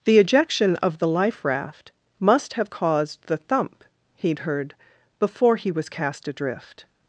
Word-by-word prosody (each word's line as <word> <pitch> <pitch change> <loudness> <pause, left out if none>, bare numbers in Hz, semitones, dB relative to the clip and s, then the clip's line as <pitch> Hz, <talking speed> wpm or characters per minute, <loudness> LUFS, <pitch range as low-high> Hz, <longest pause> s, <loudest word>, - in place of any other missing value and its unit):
The 220 0 +6
ejection 210 - +5
of 180 -3 -1
the 170 - 0
life 185 +7 0
raft - - -4 0.3
must 215 +8 +4
have 215 -3 -3
caused 155 -2 -1
the 160 - -2
thump 265 +13 -3 0.3
he'd 160 -5 -2
heard 145 -3 -4 0.5
before 225 +3 +3
he 200 -3 -3
was 160 -1 -5
cast 145 -3 -5
adrift. 140 -3 -8
175 Hz, 150 wpm, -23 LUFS, 155-215 Hz, 0.5 s, The